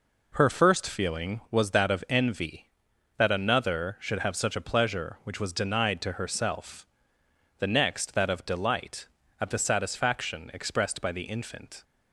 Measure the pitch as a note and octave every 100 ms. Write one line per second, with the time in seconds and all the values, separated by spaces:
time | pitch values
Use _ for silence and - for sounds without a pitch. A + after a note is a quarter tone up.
0 | _ _ _ - C#3 - F3 F#3 - -
1 | F#2 D#2+ E2+ A2+ - A2+ G2+ G#2 G2 F#2+
2 | - B2+ B2+ G2 E2 - _ _ _ _
3 | _ - A2 G2+ G2 B2+ F#2+ E2 F2 -
4 | - G2 G#2 F2+ A2 G2+ - A#2 A2+ F#2+
5 | D#2+ - - G2 G2+ F2 G2 A2 A2 F#2
6 | G2 F2+ F#2 - A2 D#2+ - - - _
7 | _ _ _ _ _ _ G2 A#2+ A2+ -
8 | - - G2 F2+ - F2+ G#2 A#2 - -
9 | - _ _ _ - G#2 - G#2 G2 -
10 | B2 A#2+ - D#2+ D#2+ F2+ - - G2+ -
11 | F#2 F2 - A2+ - - - - _ _
12 | _